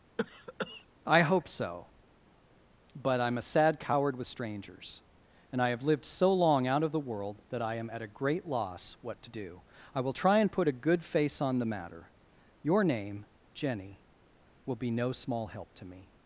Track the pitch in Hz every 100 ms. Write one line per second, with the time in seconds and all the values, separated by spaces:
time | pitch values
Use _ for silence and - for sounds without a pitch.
0 | _ - - - - - - - - _
1 | - 160 156 185 - - 101 87 - -
2 | _ _ _ _ _ _ _ _ _ -
3 | 131 127 120 120 - 160 156 156 - 143
4 | 143 127 123 - 113 104 - 92 - -
5 | _ _ _ _ _ 127 123 120 139 147
6 | - - 185 190 170 143 127 139 160 156
7 | 139 104 101 104 _ 123 113 113 113 113
8 | 110 104 135 165 175 127 95 90 - -
9 | 120 104 117 113 95 87 - - - 135
10 | 131 127 185 208 214 - 160 127 151 175
11 | 160 160 147 - 135 127 117 104 85 82
12 | 85 _ _ _ _ _ 143 196 190 117
13 | 101 101 104 _ _ - 147 110 95 98
14 | _ _ _ _ _ _ - 117 123 117
15 | 123 127 - 117 104 107 85 - 95 90
16 | 95 _